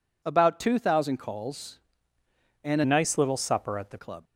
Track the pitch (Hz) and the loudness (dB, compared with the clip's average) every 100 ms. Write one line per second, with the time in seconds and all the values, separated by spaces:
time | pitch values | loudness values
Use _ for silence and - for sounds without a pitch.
0 | _ _ 165 156 170 - 226 240 190 156 | _ _ 0 4 4 4 0 0 2 2
1 | 143 131 - 104 120 147 - - _ _ | 0 -4 -6 -10 -10 -12 -16 -20 _ _
2 | _ _ _ _ _ _ 147 151 139 147 | _ _ _ _ _ _ -2 0 4 2
3 | 160 - 135 131 - 117 - 101 98 - | 2 0 0 -2 -2 -2 -2 -8 -10 -16
4 | - 85 _ | -16 -18 _